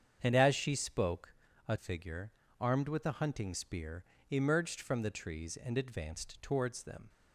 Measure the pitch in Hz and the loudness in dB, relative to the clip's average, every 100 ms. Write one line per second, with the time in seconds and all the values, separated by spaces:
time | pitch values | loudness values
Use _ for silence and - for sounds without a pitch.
0 | _ _ 127 123 139 - - 139 - - | _ _ 4 8 8 6 -2 -2 -2 0
1 | 92 85 - - _ _ - 110 - 87 | 2 0 -8 -20 _ _ -4 -4 -2 -2
2 | 82 82 104 _ _ _ 120 131 143 151 | -2 -6 -8 _ _ _ 4 4 4 0
3 | 160 - 151 131 98 87 - 90 78 85 | 0 0 -2 -2 -4 -4 -4 -4 -4 -8
4 | - _ _ 139 139 160 170 - - 127 | -12 _ _ 2 4 4 2 -10 -2 -2
5 | 107 - - 78 82 - 127 120 131 98 | 0 -4 -8 -6 -8 -8 -2 -2 -2 -6
6 | 78 - - - - 139 123 - - - | -6 -8 -12 -14 -2 0 0 -4 -12 -14
7 | - _ _ | -16 _ _